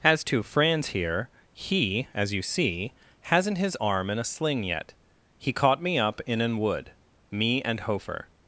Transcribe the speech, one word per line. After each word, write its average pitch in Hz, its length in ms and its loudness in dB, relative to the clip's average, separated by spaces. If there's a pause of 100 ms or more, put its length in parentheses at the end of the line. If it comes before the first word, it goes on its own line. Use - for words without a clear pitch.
As 156 220 6
to 123 160 2
Franz 156 460 2
here, 90 420 -2 (240)
he, 123 600 -2
as 101 200 0
you 98 80 -2
see, 98 520 -2 (280)
hasn't 185 360 0
his 185 240 -2
arm 98 280 2
in 107 100 0
a 117 60 -4
sling 147 380 -2
yet. 87 300 -4 (440)
He - 160 -2
caught 139 300 4
me 175 160 0
up 107 260 0
in 113 160 0
an 117 160 0
wood, 101 340 0 (400)
me 117 320 0
and 110 180 -4
Hofer. 95 480 -4 (180)